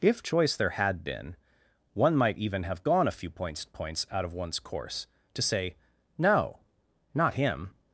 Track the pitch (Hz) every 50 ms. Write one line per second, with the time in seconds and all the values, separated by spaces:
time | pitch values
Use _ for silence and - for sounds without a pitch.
0 | - 202 233 - - - 156 170 165 143 - - 104 87 - - 101 101 95 85
1 | 85 76 64 50 58 76 87 _ _ _ _ _ _ _ _ _ _ _ _ 98
2 | 123 160 165 139 123 110 98 - 107 107 98 95 87 87 92 85 _ 143 170 185
3 | 165 107 - - - 85 - - 90 85 76 - - _ - - 87 80 80 -
4 | - _ - 95 90 87 85 87 90 85 82 - _ - - 78 60 - - -
5 | - _ _ _ _ _ _ - 110 - 113 98 92 90 - _ _ _ _ _
6 | _ _ _ - 160 196 214 151 82 - - - _ _ _ _ _ _ _ _
7 | _ _ _ 135 165 131 - 123 143 127 85 69 87 95 - _ _ _